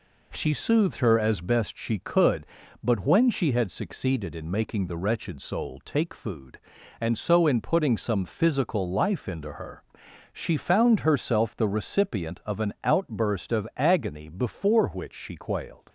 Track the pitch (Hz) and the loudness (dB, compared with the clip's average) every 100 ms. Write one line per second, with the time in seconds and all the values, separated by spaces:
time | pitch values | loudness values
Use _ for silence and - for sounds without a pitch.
0 | _ _ _ - 151 151 - 226 196 - | _ _ _ -4 -2 -2 2 2 2 2
1 | 120 113 107 98 87 120 107 - - 107 | 4 4 2 0 0 0 0 -8 -4 -4
2 | - 190 160 82 - - - - - 110 | 0 2 4 2 -8 -20 -20 -6 -2 0
3 | 95 190 254 - 160 120 110 - 101 - | 2 4 4 2 0 2 0 -4 -8 -4
4 | 131 131 92 80 78 101 110 107 90 85 | -2 0 -2 -6 -2 -2 0 -2 -2 -2
5 | 98 113 - 73 - 90 71 64 - 147 | -2 -2 -4 -10 -6 -4 -4 -8 -4 -4
6 | 170 - 110 78 67 - _ - - - | -4 -6 -8 -8 -12 -20 _ -20 -20 -6
7 | 117 113 - 175 165 123 - 165 151 113 | -2 -2 2 4 4 2 2 0 2 0
8 | - 104 90 - 165 139 127 104 90 95 | 0 -2 -2 0 0 2 -2 -2 0 0
9 | 180 185 - 85 73 71 - - _ _ | 0 -2 -4 -6 -8 -10 -12 -14 _ _
10 | - - - - - 156 - 196 240 220 | -20 -20 -20 -10 -2 -2 2 4 4 4
11 | 139 143 - 107 113 - 107 104 - - | 4 2 2 0 0 0 0 0 0 0
12 | 202 104 80 92 - 101 107 - - 165 | 0 0 -4 -6 -6 -2 -2 -2 0 0
13 | - 104 107 98 - 110 101 - 147 180 | 0 -2 0 0 0 -2 -2 0 2 2
14 | 107 76 78 85 117 - 202 226 127 85 | 0 -6 -12 -4 -4 0 2 2 2 -4
15 | 80 - - 85 - 95 64 55 - | -8 -10 -10 -10 -4 -4 -4 -14 -20